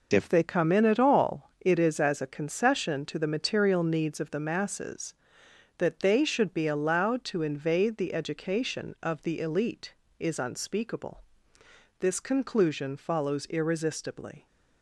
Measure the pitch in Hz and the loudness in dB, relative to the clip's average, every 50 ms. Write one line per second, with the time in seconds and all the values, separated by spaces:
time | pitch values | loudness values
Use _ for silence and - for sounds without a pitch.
0 | _ _ - 98 - - - 170 165 - - 185 160 160 180 208 226 220 214 226 | _ _ 2 2 4 4 4 4 4 4 0 2 2 4 4 4 4 4 4 6
1 | 254 285 262 - - - - 147 - _ _ _ - 185 180 160 170 160 151 - | 6 6 6 6 4 2 0 -6 -12 _ _ _ 2 2 4 4 4 2 2 2
2 | 156 143 147 - 135 - - - 151 147 - - 247 254 277 - - 175 151 135 | 0 0 0 -2 -6 -10 -6 -8 -8 -8 -4 0 2 2 2 2 -2 -4 -4 -4
3 | 151 - - 165 156 151 151 151 - - - 214 202 196 190 175 170 165 160 160 | -4 -6 -4 -4 -2 -2 -2 -2 -2 0 2 2 4 4 4 2 2 2 2 0
4 | 156 156 151 - 156 - - 147 151 156 165 185 202 196 - - - - - - | 0 -2 -2 -6 -8 -6 -6 -6 -4 -4 -2 -2 -4 -4 -6 -8 -10 -10 -10 -12
5 | - - _ _ _ _ _ - - - - - _ _ _ - 180 160 - _ | -14 -14 _ _ _ _ _ -20 -20 -20 -20 -20 _ _ _ -2 -2 -2 0 _
6 | - 196 208 254 311 - - - 220 165 _ 165 160 151 147 147 147 156 165 175 | 2 4 4 4 2 0 2 0 0 0 _ -2 0 0 0 0 0 0 2 2
7 | 185 214 247 254 _ - - 175 156 151 147 147 147 165 165 175 196 233 220 - | 2 0 -2 -4 _ -6 -4 -2 -2 -2 -4 -2 0 0 2 2 2 0 0 -4
8 | 190 - - 165 151 - 151 - - 190 185 226 262 - - - - - - _ | -6 -4 -4 -6 -4 -6 -8 -8 -4 -4 -2 -2 -2 -4 -6 -8 -10 -10 -12 _
9 | - 160 160 - - 170 160 - 160 160 156 185 233 220 - _ - - _ _ | -6 -6 -6 -4 -4 -6 -4 -4 -4 0 0 0 0 0 -4 _ -16 -20 _ _
10 | _ _ _ _ 160 165 156 - 131 123 - - - - - 202 233 - - - | _ _ _ _ -4 -4 -2 -2 -4 -6 -6 -8 -8 -4 -4 -4 -4 -4 -8 -8
11 | - - - - - _ _ _ _ _ _ _ - - - - _ _ _ _ | -8 -12 -12 -14 -20 _ _ _ _ _ _ _ -20 -20 -20 -20 _ _ _ _
12 | - 185 180 - _ - 269 269 247 - - 226 185 160 143 - 147 135 139 143 | -2 -2 -2 -2 _ -2 -2 -2 -2 0 2 2 2 2 2 -4 -6 -8 -8 -8
13 | - - 170 156 143 143 143 143 - - 170 160 156 160 165 156 160 156 143 - | -6 -4 -2 -2 0 -2 -2 -4 -4 -4 -4 -2 0 0 -2 0 -2 -4 -4 -4
14 | - - - - 101 104 - 143 _ _ _ _ _ _ _ _ | -10 -10 -12 -10 -14 -14 -14 -16 _ _ _ _ _ _ _ _